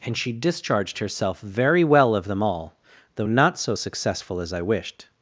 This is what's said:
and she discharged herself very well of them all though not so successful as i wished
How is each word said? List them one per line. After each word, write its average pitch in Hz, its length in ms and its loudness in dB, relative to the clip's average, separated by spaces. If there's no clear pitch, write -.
and 117 140 -4
she - 140 -4
discharged 117 680 -2
herself 98 400 -4
very 127 440 2
well 143 320 6
of 92 100 0
them 98 160 -2
all 87 340 -2
though 110 140 -2
not 131 320 2
so 113 160 -2
successful 95 680 -6
as 87 140 -6
i 87 80 -4
wished - 460 -4